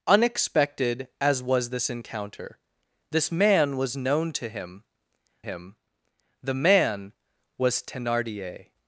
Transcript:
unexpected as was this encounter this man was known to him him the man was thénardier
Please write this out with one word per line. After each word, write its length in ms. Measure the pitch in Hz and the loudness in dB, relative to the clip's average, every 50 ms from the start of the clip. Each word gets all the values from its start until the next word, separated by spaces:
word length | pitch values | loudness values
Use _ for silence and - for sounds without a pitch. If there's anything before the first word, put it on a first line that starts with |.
| _ | _
unexpected 1000 | - 190 214 233 240 240 - - - _ 160 143 - _ - 131 120 120 123 131 _ _ _ | 6 6 6 6 2 2 -2 -4 2 _ 2 2 2 _ 0 0 0 0 -2 -6 _ _ _
as 240 | 143 143 143 127 127 | 2 2 2 2 2
was 260 | 123 131 127 123 120 | 2 2 2 2 -2
this 200 | 127 123 - - | -4 -4 -4 -4
encounter 680 | 123 120 113 - - 110 104 104 - - 92 - - _ _ _ _ _ _ _ _ _ _ _ | -4 -6 -8 -6 -6 -6 -6 -6 -8 -12 -12 -12 -12 _ _ _ _ _ _ _ _ _ _ _
this 200 | - 156 - - | -2 -2 -2 0
man 460 | 165 165 202 214 202 170 151 143 139 | 0 2 4 4 6 4 4 2 2
was 180 | 131 135 123 123 | -2 -2 -2 -2
known 380 | 139 127 131 143 156 165 165 - | -4 0 0 0 0 0 -2 -4
to 160 | - 127 110 | -6 -8 -6
him 340 | 104 107 92 87 90 101 _ _ _ _ _ _ _ _ _ _ _ _ | -8 -8 -10 -10 -12 -18 _ _ _ _ _ _ _ _ _ _ _ _
him 340 | - 113 95 87 87 92 107 _ _ _ _ _ _ _ _ _ _ _ _ _ | -10 -10 -8 -8 -10 -14 -18 _ _ _ _ _ _ _ _ _ _ _ _ _
the 120 | - 131 131 | -6 -6 -4
man 600 | 131 143 175 202 185 147 120 104 101 98 101 _ _ _ _ _ _ _ _ _ - | 0 2 4 4 4 4 0 -2 -6 -10 -14 _ _ _ _ _ _ _ _ _ 0
was 240 | 127 127 120 - | 0 0 0 -2
thénardier 840 | - - - 131 120 120 120 120 117 117 107 101 95 90 90 95 98 _ _ _ _ | -8 -8 -10 -6 -4 -2 -2 -2 -2 -4 -6 -6 -8 -8 -10 -12 -18 _ _ _ _